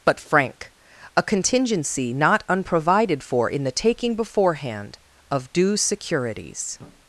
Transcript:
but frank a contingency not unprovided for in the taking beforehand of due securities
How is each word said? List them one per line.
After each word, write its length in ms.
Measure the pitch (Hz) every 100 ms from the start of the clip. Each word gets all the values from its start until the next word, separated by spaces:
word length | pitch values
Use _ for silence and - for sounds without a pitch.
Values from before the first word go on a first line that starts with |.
but 140 | - 147
frank 540 | - 151 127 - - _ _ - -
a 80 | -
contingency 880 | - 202 - 254 254 196 143 - 123
not 300 | 131 151 208 -
unprovided 760 | 185 180 170 156 196 226 143
for 260 | - 127 113
in 140 | 139
the 80 | 135
taking 440 | - 220 240 240
beforehand 840 | 220 220 - 185 151 139 104 104 - _ _ _
of 240 | 139 127
due 240 | 175 185 208
securities 1000 | - - - 151 123 107 80 - - - - -